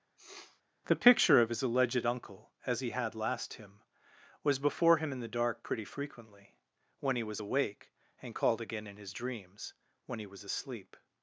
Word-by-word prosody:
The - - +5
picture 245 - +8
of 115 - +2
his 115 +2 -3
alleged 125 -1 +2
uncle, 120 -5 -4
as 125 -2 -1
he 125 -3 -3
had 120 -3 -3
last 115 +2 -3
him, 100 -1 -16 0.6
was 140 -2 +2
before 165 +3 +5
him 155 -2 -3
in 130 - -5
the 115 - -5
dark 120 0 -1
pretty 110 - -3
frequently, 115 -6 -10 0.4
when 135 -2 0
he 120 - -1
was 105 0 -5
awake, 105 0 -2 0.3
and - - -9
called - - +2
again 110 -1 -5
in 100 0 -11
his 100 -2 -9
dreams, 110 -6 -7 0.3
when 115 - -5
he 105 - -6
was 100 +1 -13
asleep. 115 0 -6
120 Hz, 175 wpm, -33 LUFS, 105-130 Hz, 0.6 s, picture